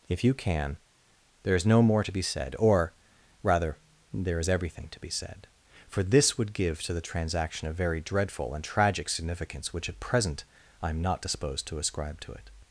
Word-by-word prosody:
If 90 0 -3
you 125 +2 +6
can, 80 - -3 0.7
there 95 -1 +3
is 90 - +1
no 110 +1 +8
more 110 -2 +6
to 95 - -5
be 95 0 -2
said, 90 - -3
or, 95 -7 +5 0.5
rather, 85 -4 +2 0.4
there 90 -3 -2
is 80 - -1
everything 90 -3 -2
to - - -14
be - - -12
said, - - -6 0.4
for 100 - -1
this 140 +10 +6
would 110 -4 -2
give 85 -6 -1
to 90 - -2
the 85 - -3
transaction 80 -1 -3
a 80 - -5
very 85 -2 -1
dreadful 100 +2 -2
and 75 0 -7
tragic 105 +3 +2
significance 85 +1 -4
which - - -4
at - - -12
present 95 - 0 0.4
I 85 - -2
am 80 +1 -4
not 90 0 -1
disposed 70 -2 -3
to 80 - -7
ascribe 75 -1 -3
to - - -11
it." - - -19
90 Hz, 200 wpm, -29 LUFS, 80-100 Hz, 0.7 s, no